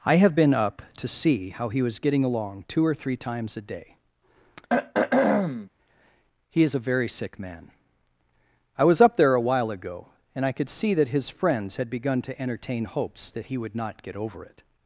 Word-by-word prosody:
I 150 - +5
have 190 -1 +6
been 150 -3 +6
up 110 -5 -1 0.2
to - - -5
see 95 0 +2
how 120 +5 -6
he 135 +4 -1
was 120 -3 -1
getting 140 -2 +2
along 105 -6 -4
two 160 0 +1
or 160 -2 +2
three 130 -2 -5
times 120 -3 -7
a - - -7
day.... 105 - -13 2.5
He 165 - +3
is 155 -3 +3
a 140 - 0
very 125 0 0
sick - - -4
man; 90 -4 -13 1.1
I - - +4
was 175 +6 +7
up 235 0 +8
there 135 -10 +6
a 125 - +4
while 120 -1 +1
ago, 90 -3 -10 0.3
and 130 - -3
I 135 - +1
could 145 0 -4
see 215 -3 0
that 150 -8 +2
his 135 -2 -1
friends 130 - -1
had 125 -3 -4
begun 125 +1 -2
to 130 +1 -10
entertain 120 -2 -4
hopes - - -5
that - - -10
he 130 - -5
would 115 -1 -8
not 110 -3 -7
get - - -12
over 105 -4 -8
it. - - -25
125 Hz, 200 wpm, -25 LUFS, 110-140 Hz, 2.5 s, up